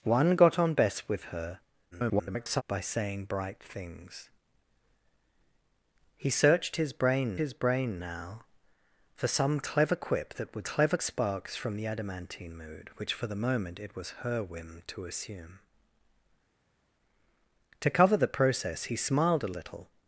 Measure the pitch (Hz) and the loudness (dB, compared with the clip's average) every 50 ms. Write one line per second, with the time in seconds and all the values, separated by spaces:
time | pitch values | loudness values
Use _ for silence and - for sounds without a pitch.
0 | _ 107 113 123 147 175 185 175 175 165 - - 170 165 151 - 120 101 - - | _ 2 4 4 4 4 8 8 8 8 8 4 2 2 4 4 4 4 2 -4
1 | - - 107 95 - - - 85 82 85 92 - _ _ _ _ _ _ 90 90 | -4 -4 -4 -4 -4 -8 -8 -6 -6 -8 -10 -12 _ _ _ _ _ _ -4 -2
2 | 123 113 104 95 87 98 95 117 - - - 135 - - 98 98 - - - 117 | 0 2 2 2 0 0 -6 -6 -6 -2 -4 -4 -2 -2 -4 -4 -4 -4 -4 -2
3 | 104 101 98 98 95 95 101 98 95 95 107 _ - - - 104 90 87 82 85 | -2 -2 -4 -6 -4 -4 -4 -2 -2 -4 -8 _ -18 -14 -12 -10 -10 -10 -12 -14
4 | 87 92 - - - - _ _ _ _ _ _ _ _ _ _ _ _ _ _ | -16 -16 -18 -18 -18 -20 _ _ _ _ _ _ _ _ _ _ _ _ _ _
5 | _ _ _ _ _ _ _ _ _ _ _ _ _ _ _ _ _ _ _ _ | _ _ _ _ _ _ _ _ _ _ _ _ _ _ _ _ _ _ _ _
6 | _ _ _ _ - 139 - - - 143 165 180 - - - - 160 143 127 _ | _ _ _ _ -2 -2 2 6 8 8 6 6 2 -4 -2 -2 -2 -4 0 _
7 | 131 127 131 135 135 117 - - 156 139 - _ 131 123 127 131 131 120 98 87 | 2 4 4 4 0 0 0 -2 -2 -4 -2 _ 2 2 2 2 0 -2 -4 -4
8 | 87 87 85 85 82 90 107 113 - _ _ _ _ _ _ _ _ _ _ _ | -6 -6 -8 -8 -8 -10 -12 -14 -16 _ _ _ _ _ _ _ _ _ _ _
9 | _ _ _ - - 120 - - 139 143 151 143 - - - 147 151 151 180 - | _ _ _ -2 -2 0 2 2 2 2 2 0 -2 0 2 2 4 4 2 -4
10 | - - 127 87 76 - - - 117 - - 113 98 - - - 151 151 - 165 | 0 -2 -2 -2 -2 -6 -8 -8 -8 -6 -8 -8 -8 -4 2 2 4 4 4 0
11 | - - - - 117 101 98 95 - - - - - 120 104 104 110 110 110 107 | -2 -4 -2 0 0 0 0 -4 -6 -10 -12 -6 -4 -4 -4 -2 -4 -4 -4 -4
12 | 107 98 92 90 87 - - - 87 82 82 82 80 78 78 80 - - - - | -4 -6 -6 -8 -8 -10 -12 -12 -12 -12 -12 -12 -12 -12 -14 -14 -16 -18 -10 -8
13 | 107 - - - - 104 104 101 113 127 131 120 95 87 87 95 104 101 - 95 | -6 -6 -4 -4 -4 -4 -2 -2 0 0 0 0 -2 -4 -6 -10 -12 -10 -8 -10
14 | 90 - - - - 120 120 117 104 85 85 82 82 82 82 85 - - - - | -10 -10 -10 -6 -4 -2 -2 -2 -4 -4 -8 -10 -10 -10 -14 -14 -14 -12 -10 -10
15 | 92 85 - - - - 104 90 82 82 92 95 _ _ _ _ _ _ _ _ | -10 -8 -8 -10 -10 -10 -10 -12 -12 -16 -18 -20 _ _ _ _ _ _ _ _
16 | _ _ _ _ _ _ _ _ _ _ _ _ _ _ _ _ _ _ _ _ | _ _ _ _ _ _ _ _ _ _ _ _ _ _ _ _ _ _ _ _
17 | _ _ _ _ _ _ _ _ _ _ _ _ _ _ - _ - 147 - - | _ _ _ _ _ _ _ _ _ _ _ _ _ _ -18 _ 0 2 6 6
18 | 180 190 214 175 135 - - - 135 131 123 - - 90 80 - - - 120 110 | 6 6 6 4 2 0 4 4 4 4 4 0 -4 -6 -6 -6 -6 -6 -4 -4
19 | - - 135 143 156 175 170 147 - 95 90 87 80 - - 85 - _ _ _ | -2 0 2 2 4 4 2 2 0 -4 -6 -8 -8 -10 -12 -12 -14 _ _ _
20 | _ | _